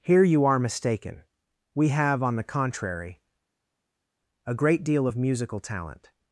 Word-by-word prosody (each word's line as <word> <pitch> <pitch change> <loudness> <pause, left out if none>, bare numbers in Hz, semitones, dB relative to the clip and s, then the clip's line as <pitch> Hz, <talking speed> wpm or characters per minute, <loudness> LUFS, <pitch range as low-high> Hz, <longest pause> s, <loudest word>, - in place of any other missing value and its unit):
Here 180 +2 +7
you 155 -6 +5
are 135 -1 +5
mistaken: 120 -2 -3 0.5
we 150 +1 +3
have, 140 -2 +1
on 125 -2 0
the 110 - -6
contrary, 95 - -5 1.2
a 120 - -4
great 155 +7 +2
deal 150 -4 +1
of 120 -2 -2
musical 125 -3 -2
talent. 95 - -11
130 Hz, 140 wpm, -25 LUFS, 115-145 Hz, 1.2 s, Here